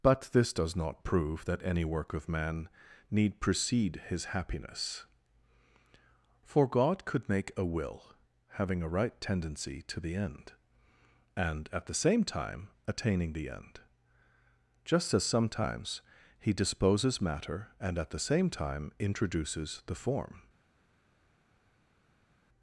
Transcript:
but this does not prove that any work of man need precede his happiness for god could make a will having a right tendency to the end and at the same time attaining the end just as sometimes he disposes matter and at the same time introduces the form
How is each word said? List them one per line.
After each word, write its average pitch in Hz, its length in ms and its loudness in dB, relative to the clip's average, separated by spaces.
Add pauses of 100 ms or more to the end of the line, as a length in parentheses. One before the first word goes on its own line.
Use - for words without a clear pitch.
but 131 320 6
this 120 200 6
does 82 220 0
not 80 280 -2
prove 80 420 0
that 87 180 -2
any 87 220 2
work 78 280 -2
of 80 160 -6
man 80 400 -4 (400)
need 104 300 2
precede 98 680 0
his 87 180 -4 (100)
happiness - 680 -6 (1400)
for 143 260 4
god 135 360 2
could - 240 -2
make 98 300 0
a 98 80 0
will 80 480 -4 (400)
having 92 280 0
a 80 60 -2
right 95 320 0
tendency 78 600 -4
to - 180 -8
the 82 160 -4
end 92 380 -4 (800)
and 80 380 -2
at 87 120 -4
the - 80 -8
same 202 300 4
time 64 460 -6 (180)
attaining 87 460 0
the 76 160 -4
end - 320 -14 (1040)
just - 260 2
as 101 140 4
sometimes 110 760 0 (380)
he 107 160 0
disposes 101 680 4
matter 82 480 -2 (100)
and 90 200 -2
at 80 120 -4
the 80 100 -6
same 175 300 2
time 73 480 -4
introduces 85 880 -2
the 95 100 -6
form - 480 -6 (2250)